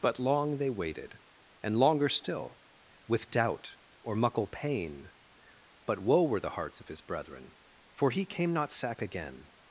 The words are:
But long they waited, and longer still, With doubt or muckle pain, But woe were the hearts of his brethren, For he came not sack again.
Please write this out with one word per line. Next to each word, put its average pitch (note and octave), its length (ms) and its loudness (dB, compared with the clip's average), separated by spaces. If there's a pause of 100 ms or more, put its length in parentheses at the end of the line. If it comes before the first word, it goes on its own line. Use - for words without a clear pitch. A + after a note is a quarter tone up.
But B2 180 0
long D3 380 2
they C#3 120 0
waited, E2 500 -4 (420)
and G#2+ 160 0
longer C#3+ 320 6
still, A#2+ 500 -4 (480)
With A2+ 220 2
doubt - 480 0 (260)
or A2 120 -4
muckle A2+ 320 2
pain, E2+ 640 -6 (720)
But G#2 140 0
woe C3 240 4
were B2 160 2
the E2 120 -4
hearts D#2+ 300 -6
of - 60 -16
his - 140 -6
brethren, C2+ 520 -8 (400)
For C#3 160 2
he F3 160 0
came F3 260 0
not D3+ 200 0
sack A#2+ 300 -4
again. D#2 520 -8 (160)